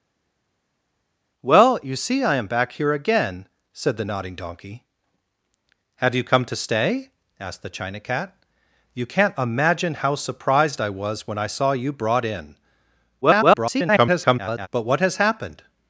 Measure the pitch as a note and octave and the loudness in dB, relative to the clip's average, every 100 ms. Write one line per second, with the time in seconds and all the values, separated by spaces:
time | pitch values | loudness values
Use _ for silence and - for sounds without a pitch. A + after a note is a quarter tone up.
0 | _ _ _ _ _ _ _ _ _ _ | _ _ _ _ _ _ _ _ _ _
1 | _ _ _ _ B2 E3 B3+ A3+ C3 C3 | _ _ _ _ 4 8 8 4 -4 -8
2 | - C4+ A#3 C#3 G2 A#2+ B2 - D3 D3 | -4 -2 0 0 0 -2 -2 -2 -2 -2
3 | C#3+ A3+ A2+ F2+ F#2 _ _ - D3 A2 | 0 0 0 -6 -14 _ _ -4 -2 -2
4 | G#2 G2+ F#2 F2+ F2 E2+ G2 A2+ _ _ | -4 -4 -8 -10 -10 -12 -16 -16 _ _
5 | _ _ _ _ _ _ _ _ _ _ | _ _ _ _ _ _ _ _ _ _
6 | B2+ B2 A#2+ C3 B2 A2+ - A2 C3+ C4 | -2 0 2 0 0 -8 -2 0 0 -2
7 | C4 _ _ _ F#2+ - G2 - F#2+ G#2 | -8 _ _ _ -12 -10 -14 -10 -10 -10
8 | - B2+ F#3+ _ _ _ _ _ _ B2 | -6 -6 -6 _ _ _ _ _ _ -10
9 | A#2+ F#3 G3+ - B2 A#2 D#3 F3 F3 C#3+ | -4 0 0 0 -2 0 0 0 -2 -2
10 | C#3+ C#3+ - B2 - C#3 D#3 C#3 G#2+ F#2+ | -2 -2 -6 -4 0 2 2 0 -4 -2
11 | G#2 G#2+ - G#2 G#2 - C3+ C#3 C3 C3+ | -6 -6 -6 -4 -4 -2 -2 0 -4 -4
12 | A2 B2 A#2 G2 D2+ D2+ _ _ _ _ | 0 0 0 -6 -10 -20 _ _ _ _
13 | _ _ C3+ G3+ E3+ F#3 A2+ - E3+ - | _ _ 4 6 6 6 2 -2 2 4
14 | A#2+ F3+ - B2 G2 A#2 F#2+ B2 A2 C#3 | 4 4 2 2 -2 -6 -4 -4 0 0
15 | F3+ - G#3 A3+ F2+ D#2 _ _ | 0 2 0 0 -10 -12 _ _